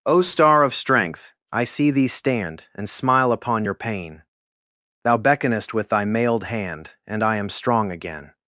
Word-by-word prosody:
O 180 Hz, -, +4 dB
star 155 Hz, -4 st, +5 dB
of 135 Hz, -4 st, 0 dB
strength! 115 Hz, -11 st, -1 dB, 0.2 s
I 115 Hz, +2 st, -1 dB
see 145 Hz, +5 st, +2 dB
thee 135 Hz, -2 st, +1 dB
stand 110 Hz, -, -1 dB
And 105 Hz, +1 st, -4 dB
smile 130 Hz, -1 st, +3 dB
upon 115 Hz, -1 st, -2 dB
your 100 Hz, -2 st, -4 dB
pain; 85 Hz, -8 st, -9 dB, 0.8 s
Thou 120 Hz, 0 st, +3 dB
beckonest 120 Hz, -3 st, 0 dB
with 110 Hz, -2 st, -4 dB
thy 105 Hz, -1 st, 0 dB
mailed 115 Hz, -1 st, -1 dB
hand, 95 Hz, -8 st, -8 dB
And 110 Hz, +2 st, -6 dB
I 110 Hz, 0 st, +1 dB
am 100 Hz, -1 st, -5 dB
strong 110 Hz, +1 st, -1 dB
again. 80 Hz, -4 st, -12 dB
110 Hz, 170 wpm, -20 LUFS, 100-130 Hz, 0.8 s, star